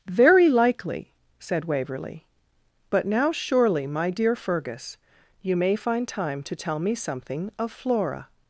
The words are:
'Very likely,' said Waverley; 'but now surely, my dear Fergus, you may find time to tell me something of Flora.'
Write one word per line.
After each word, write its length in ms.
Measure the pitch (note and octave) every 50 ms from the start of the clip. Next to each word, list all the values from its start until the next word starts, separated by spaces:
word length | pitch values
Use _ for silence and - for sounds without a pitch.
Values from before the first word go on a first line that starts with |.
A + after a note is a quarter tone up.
| _
'Very 420 | - F3+ G#3+ A#3+ D4+ F#4 F#4 F4 D#4+
likely,' 640 | C4 A#3 A#3 B3 B3 - - E3 - - - _ _ _ _ _ _
said 280 | _ - - F#3 E3 E3+
Waverley; 600 | E3 D3 C3+ B2+ B2 C#3 C#3 D#3+ - - D#3+ _ _ _ _ _ _ _ _ _ _ _ _ _ _
'but 160 | - F#3+ -
now 260 | G3 G#3 A#3 C#4 D#4
surely, 540 | D#4+ - - - C4+ B3+ A#3+ A3+ F3 D3 C3+
my 240 | C#3+ D3 D#3 E3+ F#3
dear 240 | F3+ - A3 A3+ A#3+
Fergus, 640 | - - - F3 E3 C#3 B2+ A2+ B2 - - - _ _ _ _ _ _ _ _ _
you 140 | - F#3 F#3
may 200 | F3 F3 F#3+ G3+
find 320 | G#3+ - A#3 A#3 A#3 B3
time 360 | - - A3 F3+ D3+ C#3 C#3+ C#3+
to 120 | - E3+
tell 220 | - - F3 D#3
me 160 | D3+ E3+ G3+ A#3
something 580 | - - - C3+ C3 - - C3 D3+ F#3 G#3+ _
of 140 | - A3+ A3+
Flora.' 580 | - - - B3+ A#3+ A3 F#3+ D3 C3 C3+ C3 _ _ _ _